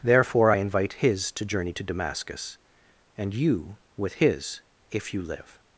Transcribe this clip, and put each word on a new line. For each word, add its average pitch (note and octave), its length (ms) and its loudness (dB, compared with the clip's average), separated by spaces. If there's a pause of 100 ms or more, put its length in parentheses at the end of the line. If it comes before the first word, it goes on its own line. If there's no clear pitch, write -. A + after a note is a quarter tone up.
Therefore A#2+ 480 6
I G#2+ 80 6
invite G2 360 0
his G2 400 0
to - 120 -6
journey F#2 280 -4
to - 100 -8
Damascus, F2 760 -8 (600)
and G2+ 160 -4
you G#2 440 -2 (200)
with G2+ 180 -4
his, - 460 0 (300)
if - 220 -6
you G2 80 -4
live. D#2 380 -12 (200)